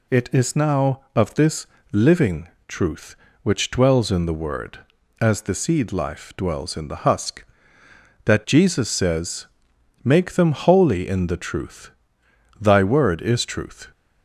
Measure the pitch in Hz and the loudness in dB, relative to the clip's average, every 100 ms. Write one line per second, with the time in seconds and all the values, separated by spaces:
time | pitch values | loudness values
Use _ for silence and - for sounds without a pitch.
0 | _ 127 - 135 123 151 151 139 135 127 | _ -2 0 -2 0 0 0 0 0 -2
1 | _ - 104 - 156 - - _ _ 101 | _ -2 0 2 0 0 -14 _ _ 2
2 | 127 175 120 80 82 _ - - 87 73 | 4 4 2 -2 -10 _ -18 -4 -4 -4
3 | - - _ _ 110 98 - - 131 131 | -16 -20 _ _ -4 -2 -2 0 2 2
4 | 104 92 85 80 78 65 55 - _ _ | 0 -2 -2 -4 -6 -8 -12 -16 _ _
5 | _ _ 113 104 - 92 - 165 101 92 | _ _ -2 0 -4 -4 -2 -2 -2 -4
6 | 69 - - - 90 71 85 - 76 - | -6 -10 -18 -6 -6 -4 -8 -10 -10 -4
7 | 143 101 - - - _ _ _ _ - | -2 -2 -6 -14 -20 _ _ _ _ -20
8 | _ _ - 107 - 135 190 160 110 - | _ _ 0 0 4 4 4 0 -6 -2
9 | 92 82 85 - - _ _ _ _ _ | -2 -2 -6 -12 -16 _ _ _ _ _
10 | 117 160 175 - 170 139 - 190 170 90 | 2 2 2 0 0 2 4 4 4 0
11 | - 95 85 87 - 76 62 - - _ | -2 -2 -2 -4 -6 -8 -8 -16 -20 _
12 | _ _ _ _ _ _ 104 101 95 143 | _ _ _ _ _ _ 4 4 4 2
13 | 120 82 104 117 - - - - - _ | 2 0 -2 -2 -4 -8 -12 -16 -20 _
14 | _ _ | _ _